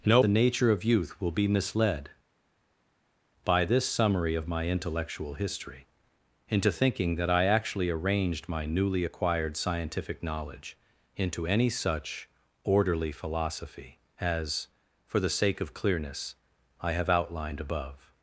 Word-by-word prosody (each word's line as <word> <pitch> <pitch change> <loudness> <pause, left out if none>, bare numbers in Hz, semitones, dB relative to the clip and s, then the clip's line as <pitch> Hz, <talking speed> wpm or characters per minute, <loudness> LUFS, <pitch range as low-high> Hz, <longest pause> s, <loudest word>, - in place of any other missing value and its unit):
No 115 +4 +9
the 105 -5 +6
nature 120 0 +5
of 105 - 0
youth 115 -2 +1
will 90 -2 0
be 100 +5 +1
misled, 100 -5 +1 1.3
by 90 -1 +5
this 125 +8 +3
summary 95 -7 +2
of 80 0 -3
my 85 -1 -2
intellectual 80 -4 -3
history, 100 +1 -6 0.6
into 100 -3 +3
thinking 100 -10 +1
that 85 +1 -1
I 90 +1 +5
actually 105 -3 +2
arranged 90 0 -1
my 80 -3 -3
newly 90 +3 +1
acquired 85 -3 -1
scientific 85 -1 -3
knowledge 75 -3 -7 0.4
into 85 -3 -2
any 115 +7 +4
such 95 -10 -3 0.4
orderly 90 -6 +2
philosophy 80 +2 -6 0.2
as, 80 -4 -1 0.4
for - - 0
the - - +1
sake 100 -2 +2
of 85 -5 -5
clearness, 80 -8 -2 0.4
I 85 -1 -1
have 90 +1 0
outlined 80 -3 0
above. 75 -1 -7
85 Hz, 135 wpm, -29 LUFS, 80-100 Hz, 1.3 s, No